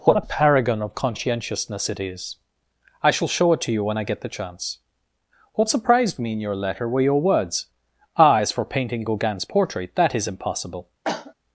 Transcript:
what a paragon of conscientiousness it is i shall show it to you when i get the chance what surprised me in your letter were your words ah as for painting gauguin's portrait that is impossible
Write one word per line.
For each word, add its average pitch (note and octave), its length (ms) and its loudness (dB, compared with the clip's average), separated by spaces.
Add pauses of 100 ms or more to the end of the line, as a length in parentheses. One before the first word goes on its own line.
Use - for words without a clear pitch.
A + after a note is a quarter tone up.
what A3 140 6
a G3+ 60 0
paragon B2+ 600 2
of G#2+ 140 -6
conscientiousness A2+ 920 -4
it G2 100 -6
is F#2 380 -8 (680)
i D3+ 80 6
shall - 160 -2
show E3+ 240 4
it D#3 100 4
to B2 100 -4
you G#2+ 120 0
when G#2+ 140 -2
i G#2+ 80 -2
get G#2+ 160 -4
the A#2 80 -8
chance - 480 -10 (800)
what A3 120 2
surprised A#3+ 500 2
me A#2 140 -4
in A2 80 -2
your G#2 160 -2
letter G2 320 -4
were C3 140 0
your C#3 180 4
words D3 460 0 (500)
ah D3 220 8
as G#2+ 160 0
for A2+ 120 -2
painting A#2+ 400 -4
gauguin's G#2+ 400 -2
portrait - 540 -2
that E3+ 180 2
is G2+ 140 -2
impossible F#2 640 -8 (680)